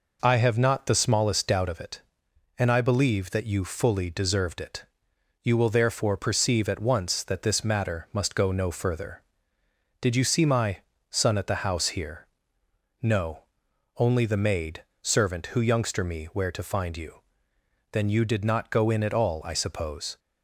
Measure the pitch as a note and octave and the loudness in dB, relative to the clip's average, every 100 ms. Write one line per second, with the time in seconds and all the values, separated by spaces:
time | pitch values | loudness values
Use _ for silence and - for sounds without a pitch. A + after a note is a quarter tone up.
0 | _ _ B2 B2 B2 A2+ C3 C3+ - A2 | _ _ 2 4 4 4 2 2 0 2
1 | - A2 G#2+ F#2+ - F#2+ F2+ E2 - - | 2 2 2 0 0 0 0 -4 -10 -16
2 | _ _ _ _ _ - B2 B2 B2 B2 | _ _ _ _ _ -2 2 2 2 2
3 | C#3 G2+ F#2 A2 A#2 G2+ F2+ - B2 G2 | 4 2 0 -4 0 -2 -2 0 0 2
4 | F2+ E2 F#2+ G2+ F2+ - D#2 - - _ | -2 -2 0 0 -2 -4 -12 -12 -16 _
5 | _ _ _ _ A#2+ A#2 A#2 A#2 A#2 - | _ _ _ _ 0 2 4 4 2 0
6 | G#2+ G2 A#2 G#2 - A#2 G2+ G2 A2 A#2+ | -2 0 -2 0 2 2 0 -2 0 0
7 | F2 - - F#2 A2 - A2 G#2+ F2+ E2+ | -2 -6 -4 -2 0 0 0 0 -2 -6
8 | - G2+ G2 - G2 F#2+ F#2 - F#2+ E2 | -6 -4 -2 0 0 0 -2 -2 -4 -4
9 | - - _ _ _ _ _ _ _ _ | -10 -14 _ _ _ _ _ _ _ _
10 | B2+ A#2+ B2 - D#3 B2+ A2 F#2 _ _ | 0 2 2 2 2 2 0 -4 _ _
11 | _ - B2 G#2 - G2+ G2+ F2 - - | _ 0 2 2 0 -2 -2 -2 -2 -4
12 | D2+ D#2+ _ _ _ _ _ _ _ _ | -8 -12 _ _ _ _ _ _ _ _
13 | A2+ G#2 E2 D#2 _ _ _ _ _ - | 0 0 0 -8 _ _ _ _ _ 0
14 | A#2+ B2 A2+ G#2 G#2 F#2+ D#2+ D#2+ _ _ | 2 2 2 2 2 0 -4 -10 _ _
15 | - - G2+ F2 - B2 A#2 A#2 - - | 0 2 2 -2 -4 0 2 2 0 -4
16 | F2+ D#2+ D#2+ G2 F#2 - F#2 G2+ F2+ E2+ | -4 -6 -6 -4 -4 -6 -4 -4 -4 -8
17 | D#2+ - _ _ _ _ _ _ _ A2 | -12 -16 _ _ _ _ _ _ _ -2
18 | G#2 G#2+ A2 G#2+ G#2+ A2 - A#2 A2 A2 | 0 0 0 0 0 -2 0 0 2 2
19 | G#2+ A2 G#2+ D#2+ D#2+ E2 F#2 - D#2+ D2 | 0 0 0 -2 -6 -4 -6 -6 -8 -6
20 | - - _ _ | -12 -12 _ _